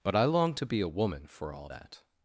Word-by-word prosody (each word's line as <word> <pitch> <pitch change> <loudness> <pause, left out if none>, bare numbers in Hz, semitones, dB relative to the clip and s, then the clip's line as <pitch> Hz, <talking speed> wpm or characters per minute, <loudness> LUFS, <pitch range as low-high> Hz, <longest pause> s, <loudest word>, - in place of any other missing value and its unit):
But 100 +1 0
I 110 - +7
long 165 +1 +3
to 140 - -3
be 115 -5 0
a 95 - 0
woman 85 -4 -2
for 75 0 -10
all 70 +1 -14
that." 75 - -16
100 Hz, 265 wpm, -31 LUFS, -, -, I